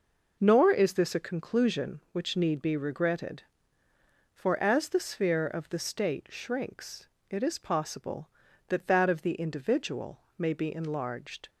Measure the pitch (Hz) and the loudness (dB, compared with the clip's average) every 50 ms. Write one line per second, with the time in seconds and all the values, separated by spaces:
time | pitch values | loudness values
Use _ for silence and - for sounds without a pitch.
0 | _ _ _ _ _ _ _ _ 196 202 220 247 320 392 392 - 196 185 - - | _ _ _ _ _ _ _ _ 6 6 8 8 8 6 6 4 2 2 4 0
1 | 175 - - 165 - - 180 165 - - - 233 247 233 - 139 131 135 - 147 | 0 0 -2 -6 -6 -4 -8 -8 -6 -2 0 2 2 2 0 -2 -4 -6 -8 -12
2 | _ _ _ 180 170 - - 180 175 160 156 143 - 160 156 147 139 147 135 - | _ _ _ -6 -6 -2 -2 0 0 0 0 0 -2 -2 -2 -2 -2 -6 -2 -2
3 | 175 170 170 170 - - - - - _ _ _ _ _ _ _ _ _ _ _ | -2 -2 0 -2 -6 -10 -10 -12 -16 _ _ _ _ _ _ _ _ _ _ _
4 | _ _ _ _ _ _ _ _ - 190 180 - - 202 226 294 302 - - 359 | _ _ _ _ _ _ _ _ -2 2 4 4 6 6 4 4 2 2 0 0
5 | - - - - 208 175 165 160 160 - - 165 156 _ - 170 - - - - | 0 -2 -4 0 2 2 4 2 2 0 -2 -6 -6 _ -6 -6 -6 -6 -4 -2
6 | 214 175 139 - _ - - - - - 240 269 240 - - - - - - - | -2 -2 -2 -4 _ -12 -16 -14 -6 -4 -4 -2 -4 -6 -10 -14 -16 -16 -16 -18
7 | - _ _ _ _ _ 196 196 240 330 330 - - - 175 156 156 - - - | -20 _ _ _ _ _ -4 -2 -2 -2 -4 -6 -4 0 0 0 0 -2 -12 -10
8 | _ - - - 160 _ _ _ _ _ _ _ _ _ 185 175 - - 190 185 | _ -8 -8 -8 -10 _ _ _ _ _ _ _ _ _ -4 -4 2 2 4 4
9 | 185 185 175 160 - 175 156 - 165 160 151 147 131 - 247 - - - 143 120 | 4 4 2 0 -2 -4 -4 -2 -4 -6 -6 -4 0 0 0 0 0 -4 -6 -6
10 | 113 - - _ _ _ _ - 175 160 156 - 160 156 - 160 160 156 151 147 | -6 -10 -12 _ _ _ _ -4 -2 -2 -2 -2 -4 -4 -4 -6 -6 -4 -4 -4
11 | 127 123 120 120 139 - - - - - _ _ | -4 -6 -6 -8 -12 -14 -16 -16 -16 -20 _ _